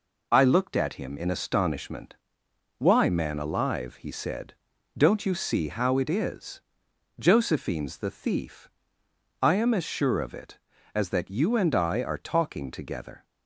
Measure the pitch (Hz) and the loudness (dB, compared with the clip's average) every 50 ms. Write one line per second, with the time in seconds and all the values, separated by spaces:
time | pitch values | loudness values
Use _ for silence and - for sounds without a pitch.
0 | _ _ _ _ _ _ 120 127 135 127 135 185 190 - - 101 78 71 - - | _ _ _ _ _ _ 4 6 6 6 6 4 2 2 -2 -2 -2 -2 -4 -8
1 | 69 65 71 69 85 90 90 - - - - 107 92 85 73 69 - - 80 60 | -8 -8 -6 -4 -2 -2 -2 -2 -2 0 0 2 2 2 0 -2 -6 -8 -10 -10
2 | 55 - - _ _ _ _ _ _ _ _ _ _ _ _ _ 123 165 214 247 | -10 -14 -20 _ _ _ _ _ _ _ _ _ _ _ _ _ 2 4 4 4
3 | 202 113 90 82 80 76 76 73 73 76 85 104 131 135 107 71 64 62 - - | 4 2 2 2 0 0 -2 -2 -2 -2 -2 -2 -2 -2 -2 -4 -6 -8 -12 -12
4 | - 76 - - - 85 64 57 50 - - _ _ _ _ _ _ _ _ 117 | -12 -10 -10 -6 -6 -6 -6 -6 -10 -12 -16 _ _ _ _ _ _ _ _ 4
5 | 135 170 220 202 - 190 180 - - - - 92 78 76 78 107 123 127 131 135 | 4 4 4 2 0 -4 -4 -2 -4 -2 -2 -2 -2 -2 -2 -2 0 0 2 0
6 | 135 139 165 220 185 95 - - - - - - _ _ _ _ _ _ _ _ | 0 0 -2 -2 -2 -4 -6 -8 -14 -16 -16 -18 _ _ _ _ _ _ _ _
7 | _ _ _ - 110 165 202 240 226 - 160 143 - - 87 78 73 69 - - | _ _ _ 0 4 4 4 4 4 2 0 0 0 -2 -2 -2 -2 -4 -4 -6
8 | - 98 - - - 233 202 117 69 - - - - - _ _ _ _ _ _ | -6 -6 -6 -4 -4 -2 -2 -2 -4 -6 -14 -20 -20 -20 _ _ _ _ _ _
9 | _ _ _ _ _ _ _ _ 127 143 180 202 226 247 233 190 165 - - - | _ _ _ _ _ _ _ _ 2 2 2 2 2 2 0 0 -2 -4 -4 0
10 | 143 131 107 82 67 60 - - - - - _ _ _ _ _ _ _ _ 107 | 0 2 2 0 -2 -4 -8 -12 -14 -16 -20 _ _ _ _ _ _ _ _ -2
11 | 101 92 - 90 87 - 95 110 147 208 240 226 190 165 127 98 85 82 90 113 | -2 0 0 -2 -2 -2 -2 0 0 2 2 2 2 2 2 2 2 2 0 -2
12 | 127 76 78 73 _ - - 165 165 - - - 69 65 - - 73 - 76 62 | -2 -4 -4 -6 _ -2 -2 -2 -2 -2 -6 -8 -8 -8 -8 -10 -8 -8 -8 -8
13 | - 58 55 - _ _ _ _ _ | -8 -12 -18 -20 _ _ _ _ _